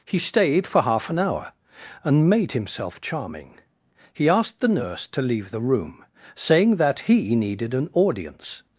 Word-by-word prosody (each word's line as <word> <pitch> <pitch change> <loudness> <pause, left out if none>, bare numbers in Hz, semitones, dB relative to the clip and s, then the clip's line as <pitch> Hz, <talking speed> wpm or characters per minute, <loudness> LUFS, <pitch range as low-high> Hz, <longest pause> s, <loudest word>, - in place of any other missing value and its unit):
He 185 - -2
stayed 185 -1 +2
for - - +3
half 115 -2 -1
an 165 +1 -2
hour 195 +1 -3 0.5
and 150 +2 +4
made 205 -3 +2
himself 110 -8 -6
charming. - - -8 0.5
He 150 - +2
asked 225 +5 +1
the 245 - +2
nurse 210 -5 -2
to 140 - -4
leave 115 -6 -3
the 110 - -6
room, 130 +3 -2 0.3
saying 195 +8 +4
that 145 -5 +1
he 225 - +2
needed 110 +2 -3
an 140 +6 -2
audience. 100 - -2
150 Hz, 165 wpm, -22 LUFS, 115-190 Hz, 0.5 s, and